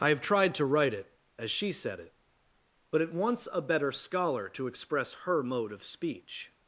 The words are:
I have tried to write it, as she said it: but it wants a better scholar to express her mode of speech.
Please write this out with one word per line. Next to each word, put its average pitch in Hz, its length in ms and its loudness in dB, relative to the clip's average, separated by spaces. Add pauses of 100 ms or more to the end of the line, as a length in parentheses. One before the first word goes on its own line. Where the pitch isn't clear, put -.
I 147 60 4
have 151 100 4
tried 196 360 4
to 151 100 2
write 139 300 4
it, 98 180 -10 (240)
as 113 140 -4
she 202 200 2
said 101 280 -4
it: 82 160 -18 (760)
but 156 120 2
it 165 120 -2
wants 214 400 0
a 185 80 -2
better 143 320 0
scholar 143 560 -2
to 131 180 -6
express 127 460 -2 (120)
her 170 180 2
mode 120 300 -2
of 98 100 -12
speech. - 720 -6 (140)